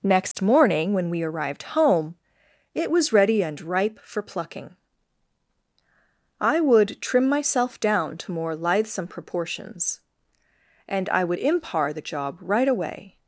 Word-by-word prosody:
Next 195 0 +1
morning 205 - +4
when 180 -3 -1
we 170 -1 -2
arrived 160 - -5
home 170 - +3 0.6
it 330 - -2
was 320 -6 +2
ready 210 0 +5
and 155 -4 -7
ripe 190 +6 -2
for 210 - -6
plucking. 170 -5 -10 1.6
I 325 - +2
would 225 -9 +4
trim 255 +1 +2
myself 275 -4 +1
down 200 -7 0
to - - -8
more 165 -1 -4
lithesome 190 +3 -1
proportions 175 0 -5 0.9
and 195 -1 -3
I 185 - +2
would 175 0 -2
impar 270 - 0
the 155 0 -10
job 140 +1 -6
right 225 +8 +1
away. 200 -6 -4
195 Hz, 135 wpm, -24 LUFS, 170-235 Hz, 1.6 s, ready